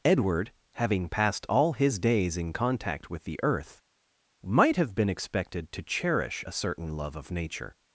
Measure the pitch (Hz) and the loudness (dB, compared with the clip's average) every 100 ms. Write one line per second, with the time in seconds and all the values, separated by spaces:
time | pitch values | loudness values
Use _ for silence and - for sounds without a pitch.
0 | - 180 98 85 104 _ _ - 117 98 | 6 4 4 2 -2 _ _ -4 0 2
1 | 87 - 107 - - 113 160 123 139 104 | 0 2 2 0 0 2 2 2 0 2
2 | 113 113 90 85 85 - 123 127 - 73 | 2 2 2 -2 -4 -2 0 0 -4 -6
3 | - 85 - 78 147 98 - - _ _ | -8 -8 -6 -2 0 0 -4 -18 _ _
4 | _ _ _ _ 92 135 285 185 139 98 | _ _ _ _ 0 4 4 4 0 2
5 | 101 90 - 98 90 87 82 - - - | 0 0 -2 -4 -2 -6 -8 -12 -6 -4
6 | 175 135 64 - - - 98 87 82 76 | 0 0 -2 -6 -8 -4 -4 -4 -6 -4
7 | 76 76 69 87 82 - 53 - _ | -6 -8 -6 -6 -4 -6 -10 -14 _